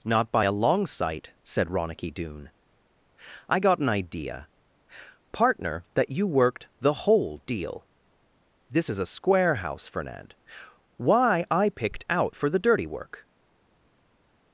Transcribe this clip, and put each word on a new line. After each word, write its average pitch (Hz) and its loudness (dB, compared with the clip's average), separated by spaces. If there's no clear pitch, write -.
"Not 113 0
by 110 4
a 98 4
long 147 2
sight," 82 -4
said 87 -2
Ronicky 85 -4
Doone. 76 -8
"I 190 2
got 185 4
an 147 0
idea, 78 -4
partner, 87 0
that - 0
you 170 -2
worked 131 2
the 139 4
whole 123 2
deal. 104 -6
This 156 0
is 104 -2
a 92 0
square 185 2
house, 85 -8
Fernand. 60 -10
Why 190 2
I 196 2
picked - -6
out 170 0
for 143 -2
the 175 0
dirty 185 2
work?" - -12